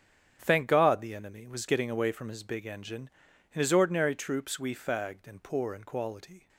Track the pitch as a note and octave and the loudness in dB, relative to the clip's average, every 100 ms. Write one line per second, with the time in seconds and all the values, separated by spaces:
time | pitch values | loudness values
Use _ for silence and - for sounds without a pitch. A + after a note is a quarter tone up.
0 | _ _ _ _ - D#3+ B2+ D3 D#3+ G#2+ | _ _ _ _ 2 2 6 6 8 4
1 | A2+ G#2 G#2 G#2+ A#2+ B2 - B2+ A#2+ A2+ | -2 -10 -12 -14 -10 -10 0 0 2 0
2 | A2+ A2 A#2 A2 G#2+ A2+ G#2+ G2+ G2+ A2+ | 0 -2 -10 -12 -8 -8 -8 -12 -10 -12
3 | C3 _ _ _ _ D#3 C#3 F3 F#3 E3+ | -12 _ _ _ _ -2 4 6 4 4
4 | D3+ C#3 - C3+ C3+ - C3 A#2+ - A2+ | 2 0 -4 -4 -4 -4 -4 -4 -2 -2
5 | G2+ G2 - G2 - C#3+ A#2+ G2 A2 B2+ | -4 -8 -18 -18 -6 -4 -2 -6 -8 -6
6 | A2+ G2+ B2 F#3 _ | -6 -8 -16 -20 _